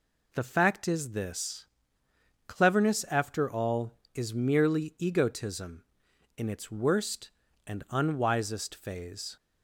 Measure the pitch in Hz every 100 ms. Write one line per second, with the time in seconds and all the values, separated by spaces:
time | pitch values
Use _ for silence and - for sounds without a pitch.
0 | _ _ _ - 127 170 185 196 - 165
1 | 135 104 92 87 - - - _ _ _
2 | _ _ _ _ - - 185 202 214 208
3 | - 143 143 - 139 113 117 117 117 _
4 | _ - 113 117 123 147 156 156 156 _
5 | 175 175 123 - 107 92 90 82 _ _
6 | _ _ _ - 113 101 - 107 127 202
7 | 202 - - _ _ _ - 104 - 127
8 | 156 143 117 117 104 107 - - - 90
9 | 87 101 - - _ _